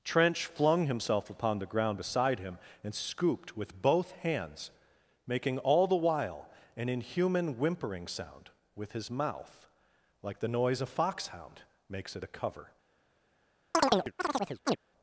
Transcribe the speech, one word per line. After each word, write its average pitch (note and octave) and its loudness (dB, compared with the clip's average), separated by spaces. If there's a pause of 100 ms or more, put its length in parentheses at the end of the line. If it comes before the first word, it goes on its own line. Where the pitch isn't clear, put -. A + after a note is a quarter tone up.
Trench E3 4
flung D#3 4
himself A2+ 0
upon G#2+ 0
the F#2+ -6
ground A2 0
beside B2 0
him F#2 -8 (260)
and G#2 -6
scooped - -2
with G2 -8
both E3 4
hands, G2 -6 (560)
making B2+ 0
all E3 4
the F#3 4
while C#3 0 (260)
an A#2+ -2
inhuman E3+ 0
whimpering A#2+ -2
sound D2+ -12 (260)
with G#2 -8
his A2 -6
mouth, B2 -6 (540)
like G2+ -6
the A2+ 0
noise A#2+ 2
a C3 -2
foxhound C3 -4 (280)
makes G2 -8
at F#2+ -8
a - -10
cover. - -8 (2250)